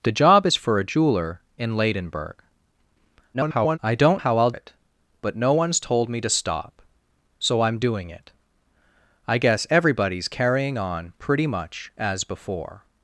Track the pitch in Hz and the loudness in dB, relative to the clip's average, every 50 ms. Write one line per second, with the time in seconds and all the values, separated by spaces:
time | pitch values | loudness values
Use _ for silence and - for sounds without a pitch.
0 | - 117 110 - 143 170 196 202 190 180 - - - 123 110 101 95 - - 151 | -2 -2 2 4 6 8 8 6 6 2 0 0 0 0 0 0 0 0 0 2
1 | 160 151 117 90 82 80 85 - _ _ _ - 120 117 110 110 110 110 101 95 | 2 4 2 0 -2 -4 -8 -12 _ _ _ -8 -6 -4 0 0 0 0 0 -2
2 | 90 82 - 76 76 - - - _ _ _ _ _ _ _ _ _ _ _ _ | -6 -6 -8 -8 -8 -10 -14 -18 _ _ _ _ _ _ _ _ _ _ _ _
3 | _ _ _ _ _ _ - 127 147 156 - 120 110 156 160 160 - 113 117 113 | _ _ _ _ _ _ -4 -2 -2 0 0 2 2 2 0 0 0 -2 2 4
4 | 143 156 190 185 - 131 117 113 117 123 120 - _ - _ _ _ _ _ _ | 4 4 4 4 0 0 2 4 2 2 0 -4 _ -20 _ _ _ _ _ _
5 | _ _ _ _ - 104 104 110 120 131 143 160 165 170 170 - - - 123 120 | _ _ _ _ -6 -6 -4 0 0 2 2 2 0 0 -2 -4 -2 0 0 0
6 | 120 117 120 117 113 110 - - - 95 80 78 - - _ - - _ _ _ | 0 0 -4 -4 -4 -2 -4 -2 -2 -4 -6 -6 -8 -12 _ -20 -20 _ _ _
7 | _ _ _ _ _ _ _ _ - - 127 113 113 113 113 110 120 123 113 101 | _ _ _ _ _ _ _ _ -4 0 2 2 2 2 0 0 -2 -2 -2 -2
8 | 90 82 85 - _ - _ _ _ _ _ _ _ _ _ _ _ _ _ _ | -8 -12 -16 -18 _ -20 _ _ _ _ _ _ _ _ _ _ _ _ _ _
9 | _ _ _ _ _ - 117 120 120 120 110 104 - - 156 170 170 160 127 113 | _ _ _ _ _ -2 0 2 4 2 2 2 0 2 2 4 4 4 2 2
10 | 101 95 92 90 87 - - - 127 123 127 135 139 139 135 117 98 92 87 82 | 0 -2 -2 -4 -8 -8 -4 -2 0 0 0 0 -2 -2 -4 -4 -4 -4 -6 -6
11 | 85 87 - _ - - 143 139 160 151 107 90 80 - - - - - _ - | -8 -12 -16 _ -2 -2 0 0 0 -2 -2 -4 -6 -8 -12 -16 -16 -16 _ -6
12 | 110 101 95 95 - - 98 - - - 98 85 78 - - 104 _ _ _ _ | -4 -4 -4 -4 -6 -8 -10 -10 -6 -8 -6 -6 -8 -12 -14 -18 _ _ _ _